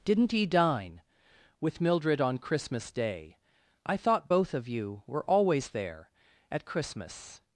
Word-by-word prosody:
"Didn't 220 +3 +4
he 215 -3 +3
dine 135 - +2 0.6
with 160 -1 -2
Mildred 170 -3 +3
on 130 -2 +1
Christmas 130 -4 -4
day? 105 -10 -5 0.5
I 195 - -1
thought 225 0 +2
both 180 0 +3
of 120 - -4
you 105 -4 -6
were 150 +1 -4
always 180 -8 +4
there 80 -5 -8 0.4
at - - -4
Christmas." - - -7
150 Hz, 145 wpm, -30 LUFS, 115-180 Hz, 0.6 s, Didn't